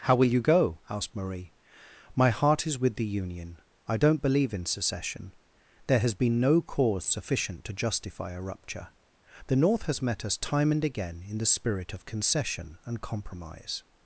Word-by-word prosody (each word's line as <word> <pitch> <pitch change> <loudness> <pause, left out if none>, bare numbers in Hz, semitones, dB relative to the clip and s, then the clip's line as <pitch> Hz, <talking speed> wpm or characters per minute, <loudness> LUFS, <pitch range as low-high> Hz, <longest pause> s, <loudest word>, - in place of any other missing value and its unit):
"How 130 - +7
will 130 +1 +6
you 125 +1 +3
go?" 155 - +4
asked 105 +3 -5
Marie. 95 -3 -8 0.6
"My 130 -1 +6
heart 150 +8 +3
is 150 -5 -2
with 130 -3 +1
the 115 - -2
Union. 90 -5 -7 0.3
I 110 - 0
don't 150 +3 +4
believe 140 -3 +2
in 90 -3 -5
secession. - - -2 0.5
There 130 -3 +5
has 115 -1 +1
been 120 +3 +2
no 145 +7 +5
cause 110 - 0
sufficient 85 - -1
to 105 - -7
justify 105 -3 -3
a 90 0 -9
rupture. 95 0 -10 0.6
The 130 - +1
North 180 - +4
has 150 -3 -2
met 120 -4 -3
us 100 -1 +1
time 145 +1 +1
and 150 0 0
again 95 - -4
in 105 +2 -7
the 110 - -3
spirit 105 -4 +2
of 95 - -12
concession 105 - -1
and 115 -2 -7
compromise. 90 -6 -8
115 Hz, 180 wpm, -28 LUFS, 95-135 Hz, 0.6 s, How